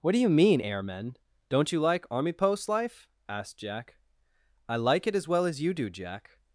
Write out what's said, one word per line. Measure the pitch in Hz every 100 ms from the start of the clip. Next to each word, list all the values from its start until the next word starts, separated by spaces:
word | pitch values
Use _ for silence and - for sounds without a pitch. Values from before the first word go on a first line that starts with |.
"What | 160
do | 226
you | 233
mean, | 156 202 151
Airmen? | 104 101 98 92 117 127 _ _ _
Don't | 131 151
you | 165
like | 156 175 -
Army | 120 160
Post | 170 196 202 -
life?" | 214 233 - _ _ -
asked | 104 - -
Jack. | 104 107 - _ _ _ _ _ _ _ -
"I | 117
like | 117 160 220
it | 196
as | 147
well | 175 180
as | 143
you | 160
do, | 175 110
Jack. | 87 87 98 - _ _